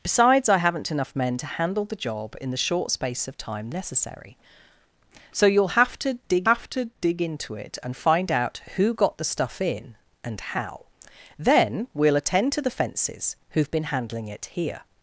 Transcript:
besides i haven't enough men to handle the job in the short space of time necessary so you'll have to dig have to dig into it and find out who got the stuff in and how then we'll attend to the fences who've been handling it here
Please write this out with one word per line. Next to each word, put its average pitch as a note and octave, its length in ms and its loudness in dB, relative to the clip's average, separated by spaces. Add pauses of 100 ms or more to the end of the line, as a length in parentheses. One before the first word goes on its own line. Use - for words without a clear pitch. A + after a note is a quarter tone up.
besides B3+ 460 4
i G3 80 6
haven't F3 320 0
enough D3 260 -2
men B2+ 220 0
to A#2+ 80 -8
handle F#3 400 -2
the G#3 100 -8
job A2 460 -6
in C3 100 -4
the C3 60 -4
short - 340 -2
space - 360 -4
of C3+ 100 -12
time G#2+ 320 -8
necessary - 680 -8 (920)
so - 140 2
you'll G3+ 340 4
have B3 200 4
to C4 180 -2 (100)
dig F#3 220 2
have A#3 220 0
to B3 180 -4 (100)
dig F3 240 0
into D#3 320 -4
it - 300 -10
and B2+ 120 -6
find E3+ 360 2
out B2 280 -2 (160)
who G#3+ 180 2
got - 240 2
the D#3+ 60 -6
stuff - 380 -4
in A#2+ 340 -4 (280)
and A2 160 -6
how - 420 -8 (560)
then F3+ 560 2
we'll D3 220 4
attend G3+ 380 2
to D4 80 -2
the C4 80 0
fences - 680 -4 (160)
who've D3+ 180 2
been D#3 200 -2
handling A#2 380 -4
it - 240 -10
here E3 300 -4 (200)